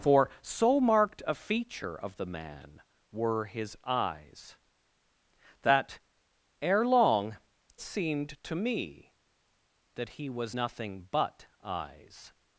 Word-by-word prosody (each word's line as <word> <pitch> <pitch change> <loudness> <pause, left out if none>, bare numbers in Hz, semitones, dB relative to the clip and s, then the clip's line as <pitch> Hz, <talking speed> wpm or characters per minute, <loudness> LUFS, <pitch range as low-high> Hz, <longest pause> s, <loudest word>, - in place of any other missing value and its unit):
For 140 -2 +7
so 250 +5 +4
marked 220 -4 +5
a 155 - +1
feature 230 +9 -4
of 100 -1 -9
the - - -5
man 75 -4 -12 0.3
were 110 0 -1
his 110 +1 -7
eyes, 80 - -3 1.0
that, 135 -1 +4 0.6
ere 195 +8 +4
long, 110 - +5 0.4
seemed 150 -6 -4
to 160 - -6
me 180 - -4 0.8
that 120 -3 -6
he 145 +2 -8
was 120 -1 -5
nothing 115 -7 -5
but - - -1
eyes. - - -9
125 Hz, 110 wpm, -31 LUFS, -, 1.0 s, For